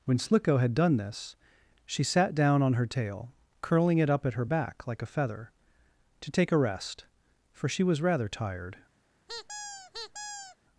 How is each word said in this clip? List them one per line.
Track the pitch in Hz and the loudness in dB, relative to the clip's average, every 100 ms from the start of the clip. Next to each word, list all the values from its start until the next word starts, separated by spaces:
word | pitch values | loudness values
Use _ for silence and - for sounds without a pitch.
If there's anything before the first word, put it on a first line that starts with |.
When | - 127 | 2 0
Slicko | - 220 175 135 | 4 2 4 2
had | 123 | 2
done | 120 175 127 | 4 4 2
this, | 101 - - - _ _ _ _ | -2 -10 -16 -18 _ _ _ _
she | - - | -10 -4
sat | 143 180 196 | 0 2 2
down | 151 143 143 | 4 4 4
on | 135 | 4
her | 120 117 | 2 0
tail, | 131 107 101 123 _ _ _ | -2 -4 -6 -12 _ _ _
curling | - 165 175 165 | 0 4 4 4
it | 147 | 4
up | 143 | 2
at | 135 | 0
her | 123 | -2
back | 120 160 131 - - | -2 -2 -4 -8 -10
like | 117 | -8
a | 117 | -6
feather, | - 131 104 117 _ _ _ _ _ _ _ | -4 -4 -6 -14 _ _ _ _ _ _ _
to | - | -4
take | - 175 | 0 2
a | 160 | 2
rest, | 120 95 - - _ _ _ _ _ | 2 -2 -10 -14 _ _ _ _ _
for | - 143 | -6 -6
she | - | 0
was | 180 147 | 0 2
rather | 175 160 107 | 0 0 -2
tired. | - 107 90 87 101 _ _ _ _ _ 453 - 831 831 784 740 453 440 831 831 831 762 719 _ | -4 -6 -6 -12 -16 _ _ _ _ _ -12 -12 -14 -14 -16 -18 -16 -14 -14 -14 -14 -18 _ _